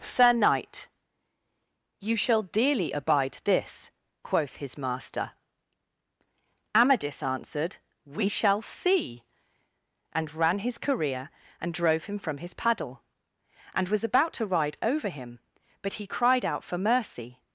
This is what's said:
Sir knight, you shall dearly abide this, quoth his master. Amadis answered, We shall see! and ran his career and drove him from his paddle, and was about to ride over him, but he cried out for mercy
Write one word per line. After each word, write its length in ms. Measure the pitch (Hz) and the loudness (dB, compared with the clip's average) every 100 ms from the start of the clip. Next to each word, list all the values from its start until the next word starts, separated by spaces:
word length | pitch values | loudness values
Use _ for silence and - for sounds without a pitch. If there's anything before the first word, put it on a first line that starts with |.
Sir 300 | - - 247 | -2 4 6
knight, 560 | 240 196 135 - - - _ _ _ _ _ _ _ _ _ _ _ | 6 4 2 -2 -12 -12 _ _ _ _ _ _ _ _ _ _ _
you 160 | 202 | -2
shall 280 | 226 - 220 | 0 2 2
dearly 500 | 190 220 269 269 170 | 2 0 2 2 0
abide 480 | 143 - 147 135 - | -2 2 2 2 -2
this, 460 | - 180 - - - _ _ _ | 2 2 2 -10 -12 _ _ _
quoth 360 | - 180 147 - | 0 0 0 -6
his 200 | 139 - | -8 -4
master. 540 | 135 123 - - 101 _ _ _ _ _ _ _ _ _ _ _ _ _ _ 214 | -4 -4 -6 -6 -6 _ _ _ _ _ _ _ _ _ _ _ _ _ _ 0
Amadis 480 | 262 247 143 - | 4 2 0 -4
answered, 540 | 139 131 - 147 170 - _ _ 143 | -2 -4 -4 -4 -4 -6 _ _ -12
We 220 | 143 196 | -2 -2
shall 340 | - 208 202 | 2 2 2
see! 640 | - - 359 370 156 117 _ _ _ _ _ _ _ _ _ | -2 -2 2 2 0 -12 _ _ _ _ _ _ _ _ _
and 200 | 160 156 156 | -4 -4 0
ran 240 | 165 196 | 0 2
his 180 | 220 - | -2 -2
career 540 | - 240 147 127 139 _ - _ | -2 0 0 -2 -8 _ -20 _
and 140 | 175 | -6
drove 300 | 165 170 160 | 0 2 2
him 160 | - 202 | -2 -6
from 180 | - 143 | -4 -6
his 160 | 175 | -8
paddle, 500 | - 233 226 127 127 _ _ _ _ _ _ - | -2 0 0 -4 -8 _ _ _ _ _ _ -6
and 140 | - 180 | -2 0
was 160 | 208 | 0
about 300 | 214 262 320 | 4 2 2
to 120 | - 208 | -2 0
ride 300 | 180 151 - | 0 0 0
over 260 | 220 294 220 | -2 0 -4
him, 320 | 139 120 120 _ _ _ _ | -6 -12 -14 _ _ _ _
but 120 | 196 | -6
he 120 | - - | -6 -6
cried 380 | - 247 254 | 2 2 4
out 180 | 185 - | 0 -4
for 140 | - 180 | -4 -2
mercy 680 | 202 247 214 - 120 120 _ | 2 2 0 -8 -10 -12 _